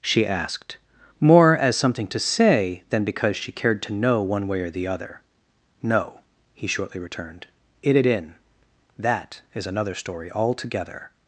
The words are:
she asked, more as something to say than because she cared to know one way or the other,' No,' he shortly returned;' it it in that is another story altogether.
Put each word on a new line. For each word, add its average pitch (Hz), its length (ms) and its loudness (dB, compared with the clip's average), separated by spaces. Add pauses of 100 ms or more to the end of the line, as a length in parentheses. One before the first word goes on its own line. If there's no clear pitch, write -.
she - 240 2
asked, 90 520 -6 (420)
more 160 360 8
as 131 200 2
something 120 320 0
to - 120 -6
say 107 720 2
than 107 140 0
because 101 340 -2
she - 140 -10
cared 113 320 0
to 110 100 -8
know 113 280 2
one 98 260 -2
way 95 140 -2
or 87 80 -4
the 90 180 -6
other,' - 340 -8 (640)
No,' 113 360 -2 (340)
he - 140 -8
shortly 95 320 -6
returned;' 85 480 -12 (360)
it 139 120 4
it 135 100 6
in 92 280 0 (640)
that 110 440 -4 (140)
is 98 100 -6
another 98 300 -4
story 85 360 -10
altogether. 113 800 -4 (160)